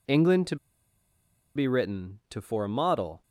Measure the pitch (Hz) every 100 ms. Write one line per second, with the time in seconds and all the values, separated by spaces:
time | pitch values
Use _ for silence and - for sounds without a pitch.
0 | - 143 165 185 180 151 _ _ _ _
1 | _ _ _ _ _ 143 135 127 98 98
2 | 92 101 _ 110 - 110 101 113 170 143
3 | 87 80 _